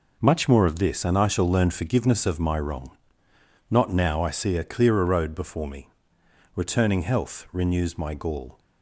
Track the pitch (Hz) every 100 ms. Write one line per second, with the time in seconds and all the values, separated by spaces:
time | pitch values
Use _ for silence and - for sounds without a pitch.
0 | _ _ 120 160 - 117 90 80 92 -
1 | 90 95 104 - 87 92 90 - 82 123
2 | 120 110 101 80 80 78 73 67 64 _
3 | _ _ _ _ _ _ _ 110 117 92
4 | 87 78 82 - 104 87 82 - 120 107
5 | 90 90 80 78 87 82 73 69 - _
6 | _ _ _ _ _ - 85 - 107 95
7 | 85 123 71 - - 90 90 87 87 -
8 | 76 73 85 73 64 - _ _